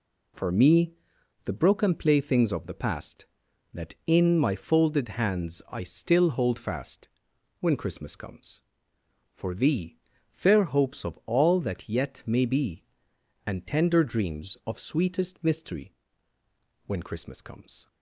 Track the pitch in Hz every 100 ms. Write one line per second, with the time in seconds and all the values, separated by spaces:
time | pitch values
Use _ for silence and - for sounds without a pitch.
0 | _ _ _ - 92 92 139 165 165 _
1 | _ _ _ _ - 101 170 202 196 170
2 | 156 147 143 127 110 90 - 85 120 78
3 | - - - _ _ _ _ - 82 -
4 | - 165 170 170 117 95 - 160 160 147
5 | 117 107 113 92 85 - - 113 117 -
6 | - 175 175 123 123 120 - 80 67 -
7 | - _ _ _ _ _ 175 139 98 -
8 | 73 - - - - - _ _ _ _
9 | _ _ _ _ 92 90 135 127 82 _
10 | _ _ _ _ 180 214 185 139 135 -
11 | 87 - - 120 160 185 123 92 - 113
12 | 143 - 113 120 127 131 123 85 _ _
13 | _ _ _ _ - 95 - 147 170 165
14 | 143 117 92 76 87 - - - - 156
15 | 180 185 180 - 160 160 - 78 - _
16 | _ _ _ _ _ _ _ _ - 95
17 | - 85 - - - - - - - _